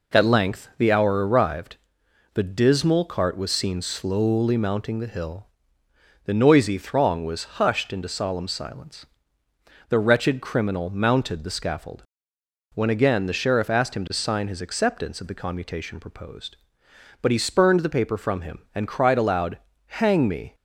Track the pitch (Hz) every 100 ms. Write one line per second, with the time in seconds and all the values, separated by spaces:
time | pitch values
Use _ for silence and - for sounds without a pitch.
0 | _ 110 107 117 95 101 - - 113 104
1 | 107 98 98 123 92 76 - - _ _
2 | _ _ _ - 95 98 120 143 160 165
3 | 170 - 90 95 95 - 98 90 - -
4 | 95 98 110 113 117 120 101 101 113 113
5 | 113 101 82 90 - _ _ _ _ _
6 | _ _ - 104 131 156 104 98 - 135
7 | 131 85 82 82 - - 202 - - 95
8 | 92 - 98 92 92 - 69 62 156 -
9 | - _ _ _ _ _ _ - _ 117
10 | 107 120 - 131 - 131 104 92 87 101
11 | 113 131 123 85 78 - 92 76 - -
12 | _ _ _ _ _ _ _ - 110 107
13 | 135 113 92 87 131 123 107 113 120 -
14 | 90 - - 107 101 90 90 - 226 226
15 | 78 - 92 95 92 90 87 82 - 82
16 | - - 85 - - - _ _ _ -
17 | - _ 123 120 - - 185 185 160 143
18 | 110 107 - 92 82 76 _ 101 104 -
19 | 127 123 110 90 87 98 _ _ _ -
20 | 220 185 120 76 58 _